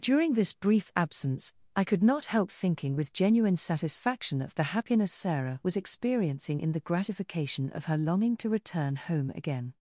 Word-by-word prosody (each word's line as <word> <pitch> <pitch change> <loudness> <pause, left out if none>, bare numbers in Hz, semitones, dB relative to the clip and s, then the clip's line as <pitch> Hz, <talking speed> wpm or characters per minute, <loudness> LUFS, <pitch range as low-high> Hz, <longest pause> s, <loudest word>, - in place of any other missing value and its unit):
During 290 +4 +4
this 215 -7 +4
brief 210 +1 +2
absence 145 -6 +1 0.2
I 195 - +3
could 200 +1 0
not 275 +7 +4
help 215 -5 +1
thinking 150 -7 -2
with 150 -2 -3
genuine 200 -1 +4
satisfaction 165 - 0
of - - -9
the 155 -3 0
happiness 220 -3 +2
Sarah 135 -7 -1
was 185 +1 -1
experiencing 185 - -1
in 160 0 0
the 165 - -2
gratification 170 - -3
of 155 - -8
her 155 -2 -1
longing 195 +10 +1
to 225 - -4
return 165 -10 -2
home 145 -2 -3
again. 125 -5 -6
175 Hz, 170 wpm, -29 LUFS, 150-215 Hz, 0.2 s, During